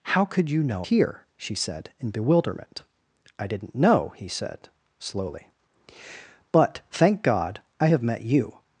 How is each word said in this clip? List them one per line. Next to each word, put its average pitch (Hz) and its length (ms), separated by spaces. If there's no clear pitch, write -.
"How 190 220
could 180 240
you 151 140
know 101 220
here?" - 440
she - 180
said, 78 360
in 120 100
bewilderment. 110 720
"I 104 100
didn't 101 260
know," 135 420
he 95 120
said, - 400
slowly. 90 500
"But, - 380
thank 202 320
God, 98 380
I 160 80
have 160 180
met 117 180
you. 117 380